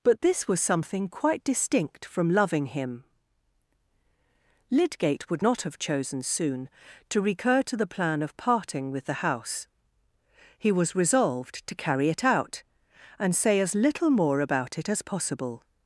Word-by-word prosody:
But 475 -2 +5
this 360 +2 +2
was 195 -5 +2
something 185 +2 0
quite 305 - -1
distinct 260 - 0
from 170 -2 0
loving 175 -7 +2
him. 130 -3 -7 1.7
Lydgate 260 - +1
would 170 +2 -3
not 235 +3 +2
have 165 -5 -8
chosen 135 -3 -3
soon 135 -4 -2 0.4
to 210 -3 +1
recur 245 +7 +2
to 260 - -5
the 225 -2 -1
plan 165 -5 -1
of 150 - -7
parting 185 - -1
with 135 0 -7
the - - -4
house; - - -2 0.9
he 215 -2 +3
was 175 -2 +1
resolved 180 - +1
to - - -8
carry 135 +3 0
it 165 +10 -2
out, 260 - +2 0.6
and 190 -4 +1
say 205 +1 +4
as 190 0 0
little 295 +8 +3
more 150 - +3
about 135 -1 -1
it 160 +4 -6
as 210 - 0
possible. 135 -10 -5
175 Hz, 155 wpm, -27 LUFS, 145-225 Hz, 1.7 s, But